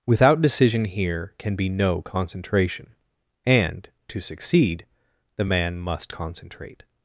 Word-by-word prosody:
Without 130 +6 +6
decision 120 -6 +4
here 90 -3 -4
can 105 -2 -4
be 95 -1 -2
no 95 -2 0
concentration; 95 +1 -3 0.5
and, 120 -9 +3 0.2
to - - -8
succeed, 100 - +1 0.5
the 105 - -2
man 90 -2 0
must 85 -3 -7
concentrate. 85 +1 -12
95 Hz, 120 wpm, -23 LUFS, 90-115 Hz, 0.5 s, Without